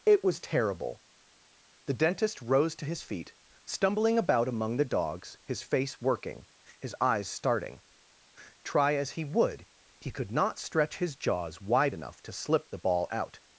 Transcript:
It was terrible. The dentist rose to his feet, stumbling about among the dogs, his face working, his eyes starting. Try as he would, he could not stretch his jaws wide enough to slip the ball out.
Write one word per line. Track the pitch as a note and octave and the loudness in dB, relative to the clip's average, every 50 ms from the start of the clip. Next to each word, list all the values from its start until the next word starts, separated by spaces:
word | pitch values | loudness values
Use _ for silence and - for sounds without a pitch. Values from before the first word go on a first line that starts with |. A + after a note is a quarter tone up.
| _ | _
It | G#3+ G#3 F#3+ - | 6 6 6 6
was | F#3+ F3 - | 2 0 0
terrible. | - - - C3+ A2+ G2+ F#2 E2+ C#2+ A#1+ B1 - _ _ _ _ _ _ _ _ _ _ _ _ _ _ _ _ _ | -6 0 2 2 2 2 0 -2 -6 -8 -8 -10 _ _ _ _ _ _ _ _ _ _ _ _ _ _ _ _ _
The | - C3 | -4 0
dentist | G#2+ D#3+ D#3+ F#3+ - A2+ G#2+ - - | 2 2 2 2 0 -2 -2 -2 -8
rose | A#2+ A2+ C3 C3+ D#3+ E3 - | 0 2 4 4 4 2 -2
to | - C#3+ | -6 -6
his | C#3 E3+ - - | -6 -6 -6 -6
feet, | - G#2+ F2 - - - _ _ _ - - _ | -6 -6 -6 -6 -10 -16 _ _ _ -20 -20 _
stumbling | - - - G3+ F#3+ G#3 G#3+ A3 A3+ A3+ | -10 -2 0 2 2 2 2 2 4 2
about | A#3 G3 - C3 A#2 B2 B2+ | 2 2 4 4 4 2 2
among | B2 A2 A2 A2 A#2 | 0 -2 -2 -2 0
the | B2+ D3 | 0 0
dogs, | C3 A#2+ F#2 E2+ D#2 D#2+ F#2 - - - - - | 0 2 0 0 -2 -4 -8 -12 -16 -20 -18 -8
his | - B2+ - | -8 -8 -8
face | - - - C3 C3+ C3+ - - | -2 0 0 0 0 -2 -6 -2
working, | A#2 C3 B2 - - D#2+ A#1 A#1+ - _ _ _ _ - - _ | 0 0 0 0 -4 -10 -10 -12 -16 _ _ _ _ -20 -16 _
his | - A#2+ - - | -10 -10 -2 0
eyes | B2+ B2+ A#2 G#2 G2+ - | 2 2 2 0 -2 -6
starting. | - - - C3+ A#2+ G#2+ - G1+ B1 - _ _ _ _ _ _ _ _ _ _ _ - - - - _ _ | -10 -4 0 0 0 0 -2 -6 -12 -14 _ _ _ _ _ _ _ _ _ _ _ -20 -20 -20 -20 _ _
Try | - - D3+ C#3 C#3+ D3 | 0 2 2 4 4 2
as | C#3+ C#3+ C3+ | 0 -2 -4
he | - E3 D#3+ | -6 -6 -6
would, | C#3 D3+ A3+ G3+ G#2+ D#2+ C#2 - _ _ _ _ - _ _ | -2 2 2 2 2 0 -6 -14 _ _ _ _ -20 _ _
he | - C3+ | -10 -8
could | - - A#2+ F#2+ | -6 -6 -6 -2
not | A2 D3 F#3 G#3+ - | 0 0 0 0 -2
stretch | - - - - D#3+ D3+ D3+ - | -6 -12 -2 0 0 0 0 0
his | - F3 E3+ C#3 | -4 -4 -4 -4
jaws | _ - B2+ F#2+ F2 F2 D#2+ D#2+ - | _ 0 0 0 0 0 -6 -8 -10
wide | F#2+ G2 A#2+ C3 D3 C#3+ | -2 2 2 4 4 2
enough | G#2+ E2+ D2 A#1+ - - | 0 -4 -10 -12 -12 -14
to | - - | -16 -14
slip | F#2+ - - - D#3 D3 - _ | -12 -10 0 2 2 2 2 _
the | - | -12
ball | F2+ - F#2+ F2+ F2 F2 - | -2 2 2 2 2 0 -2
out. | F#2+ F#2+ F#2 - - - _ _ _ | -2 -4 -4 -4 -8 -20 _ _ _